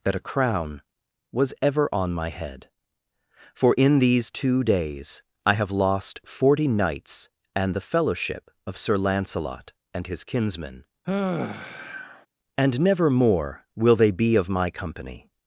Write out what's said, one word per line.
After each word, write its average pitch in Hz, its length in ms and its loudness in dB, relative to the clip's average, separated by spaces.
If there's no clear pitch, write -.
that 95 120 0
a 95 100 -8
crown 87 560 -2
was 131 300 0
ever 143 320 2
on 92 200 0
my 82 160 -4
head, 76 380 -10
for 123 240 4
in 139 220 6
these 123 320 2
two 127 320 0
days 78 600 -2
I 101 80 4
have 101 180 -2
lost 98 540 -2
forty 147 420 0
Knights 98 640 -2
and 95 180 0
the 98 140 -6
fellowship - 640 -2
of 95 120 -8
Sir 107 200 -2
Lancelot 95 760 -2
and 87 140 -6
his 90 160 -6
kinsmen, 87 600 -6
and 135 220 2
never 175 300 2
more 104 560 2
will 117 200 6
they 107 160 6
be 113 240 2
of 92 140 2
my 92 200 0
company. 65 600 -12